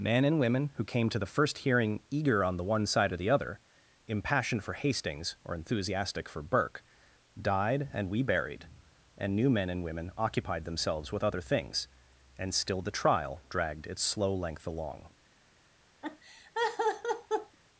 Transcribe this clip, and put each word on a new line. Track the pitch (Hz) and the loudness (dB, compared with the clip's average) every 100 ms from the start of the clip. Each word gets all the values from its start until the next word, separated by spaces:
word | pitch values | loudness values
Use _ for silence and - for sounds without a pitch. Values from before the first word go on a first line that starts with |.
Men | 101 120 | 4 4
and | 143 160 | 6 4
women | 117 127 143 - | 4 4 0 -2
who | |
came | 107 120 113 | -2 2 2
to | 113 | 2
the | 98 | 0
first | - 147 - | 2 2 2
hearing | 139 123 110 107 _ | 2 4 4 -2 _
eager | 143 147 107 | 0 4 4
on | 92 90 | 4 0
the | |
one | 90 110 101 | 0 2 4
side | 117 101 | 4 4
or | 87 | 2
the | 95 | 2
other, | 139 64 - _ _ _ _ - | 2 0 -8 _ _ _ _ -4
impassioned | 107 - 127 117 113 | -4 2 0 2 -2
for | - | -2
Hastings | 92 143 127 90 73 85 - | -2 -2 0 -4 -6 -8 -10
or | - | -8
enthusiastic | 87 82 113 95 95 95 - - | -8 0 0 0 -2 -2 -4 -6
for | 80 | -8
Burke, | 76 123 60 - _ - - _ _ - | 0 2 2 -6 _ -20 -20 _ _ -4
died | 98 98 104 139 135 | 0 2 2 0 -2
and | - 98 | -4 0
we | 107 | 0
buried, | 131 90 69 65 - - - _ _ | 2 2 0 -8 -14 -20 -20 _ _
and | - 101 | -6 0
new | 98 135 | 2 4
men | 110 92 | 4 2
and | 90 | -2
women | 82 82 85 - | -4 -6 -8 -2
occupied | 110 - 98 85 | 0 0 -2 -4
themselves | 82 85 - 80 76 | -4 -4 -2 -2 -4
with | 104 | -2
other | 107 92 | -2 -2
things, | - 135 60 - - - _ _ _ - | -2 -2 0 -6 -8 -18 _ _ _ -8
and | 95 | -4
still | - - 95 | -2 -2 -2
the | 95 | -2
trial | - 156 107 69 67 - | 0 2 2 0 -8 -6
dragged | 90 80 76 76 | -2 -2 -4 -10
its | 90 | -4
slow | - - 98 | -4 0 0
length | 98 85 78 - | 0 -4 -6 -8
along. | 82 78 - - _ _ _ _ _ _ _ _ _ 302 - - - - 440 466 - 453 - 466 - - 427 - _ _ | -6 -8 -10 -16 _ _ _ _ _ _ _ _ _ -14 -14 -20 -20 -8 -2 0 2 0 0 -4 -4 -2 -4 -4 _ _